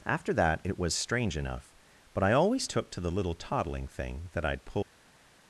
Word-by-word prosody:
After - - +1
that 80 -1 +4
it 95 +1 -3
was 85 -2 +1
strange 115 -4 +1
enough 65 -4 -7 0.4
but 100 - 0
I 95 - +7
always 225 - +5
took 115 - -2
to 95 - -7
the 85 -1 -2
little 90 -2 -1
toddling 70 -5 -3
thing 65 +9 -8
that - - -2
I'd - - -2
pulled. - - -11
90 Hz, 195 wpm, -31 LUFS, 80-105 Hz, 0.4 s, I